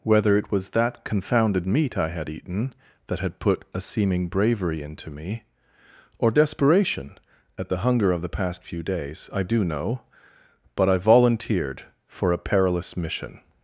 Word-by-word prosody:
Whether 105 -2 +5
it 105 - -3
was 95 -2 -1
that 115 +1 0
confounded 105 -2 +1
meat 130 +8 +1
I 80 - +1
had 80 -2 -6
eaten 95 - -5 0.3
that - - -3
had - - -4
put - - +1
a - - -4
seeming 90 -4 0
bravery 95 -4 0
into 75 +1 -10
me, 90 +10 -7 0.7
or 115 - +3
desperation 150 - +3 0.4
at - - -6
the 95 - -1
hunger 115 -3 +3
of 85 -2 -2
the 90 - -5
past 90 -2 -4
few 85 -1 -7
days, 85 -3 -5
I 100 - -1
do 110 +3 +1
know, 90 - -3 0.7
but 95 - +3
I 95 -1 +4
volunteered 110 - +4 0.2
for 90 - -1
a 85 - +1
perilous 90 -2 0
mission. 85 -3 -5
95 Hz, 165 wpm, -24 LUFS, 85-115 Hz, 0.7 s, Whether